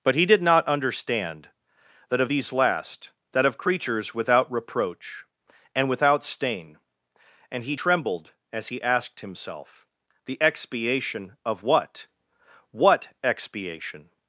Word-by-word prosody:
But 130 0 +3
he 170 +4 +6
did 210 0 +7
not 165 -1 +5
understand 115 - -2 0.6
that 125 - +1
of 130 - +1
these 140 -1 -2
last, 130 0 0 0.2
that 130 - +4
of 135 -4 +2
creatures 120 - -2
without 120 +3 +3
reproach 115 -7 -5 0.5
and 135 0 +2
without 145 +3 +4
stain, 90 - -5 0.7
and 125 -2 -6
he 145 +4 -4
trembled 145 - 0 0.2
as 110 -1 -6
he 125 - -7
asked 125 0 0
himself: 95 -4 -12 0.4
The 130 - -8
expiation 125 - 0
of - - -4
what? - - +1 0.6
What - - +4
expiation? 80 -6 -5
125 Hz, 125 wpm, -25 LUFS, 110-140 Hz, 0.7 s, did